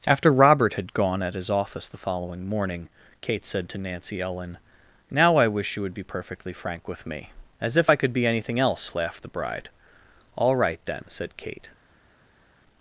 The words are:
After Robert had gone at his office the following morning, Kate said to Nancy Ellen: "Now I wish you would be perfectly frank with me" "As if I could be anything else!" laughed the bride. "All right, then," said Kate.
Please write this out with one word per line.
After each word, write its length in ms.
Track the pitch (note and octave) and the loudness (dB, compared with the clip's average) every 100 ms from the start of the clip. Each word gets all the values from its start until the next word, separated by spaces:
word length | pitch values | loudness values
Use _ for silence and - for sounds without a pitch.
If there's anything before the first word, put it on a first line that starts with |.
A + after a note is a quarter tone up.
| - | 2
After 260 | C#3 E3 | 4 4
Robert 400 | C3+ C#3 D3 A2 | 8 8 8 4
had 200 | - F2+ | 0 -4
gone 280 | - F#2+ F#2+ | 0 0 0
at 140 | F2+ | -2
his 140 | F#2+ F2+ | -4 0
office 380 | G2+ G2 - - | 0 0 -8 -12
the 100 | - | -8
following 500 | F#2+ F2+ F2 F2 F#2+ | -6 -4 -6 -8 -4
morning, 420 | G#2+ F#2+ F2 E2 _ - _ | -2 -2 -4 -10 _ -20 _
Kate 240 | - G#2+ | -4 -2
said 240 | - G2 F2 | -2 -4 -4
to 80 | G2 | -8
Nancy 420 | F#2 F2 - G2 | -8 -6 -6 -4
Ellen: 380 | F2+ F2+ F2+ F2 _ _ _ _ _ | -4 -6 -8 -12 _ _ _ _ _
"Now 260 | C3+ E3+ D#3+ | 2 4 6
I 100 | A#2 | 4
wish 280 | G#2 G2 | 2 -4
you 80 | - | -4
would 100 | G2 | -6
be 80 | G2 | -6
perfectly 500 | F#2 F#2 - F#2 F#2 | -8 -8 -8 -10 -10
frank 340 | F2 F2+ E2+ - | -8 -8 -8 -8
with 180 | F2 | -10
me" 240 | - D#2 - - - _ | -8 -10 -12 -20 -20 _
"As 160 | A2+ D3 | 0 4
if 140 | D#3+ | 4
I 80 | D3 | 4
could 160 | C3 | 2
be 120 | B2 | 2
anything 340 | A#2+ A#2 - A#2+ | 2 0 -2 0
else!" 340 | C3 F2 - | 2 0 -4
laughed 280 | F2 E2+ - | -2 -4 -6
the 60 | F#2 | -10
bride. 400 | - C2 A1 - _ _ _ - _ _ - | -6 -6 -6 -10 _ _ _ -20 _ _ 0
"All 180 | A#2+ | 2
right, 240 | C3 F#2+ E2 | 4 2 0
then," 180 | - D#2+ - | -6 -8 -6
said 260 | - E2+ | -6 -6
Kate. 340 | - - - - _ _ _ _ _ _ _ _ _ _ _ | -8 -12 -12 -18 _ _ _ _ _ _ _ _ _ _ _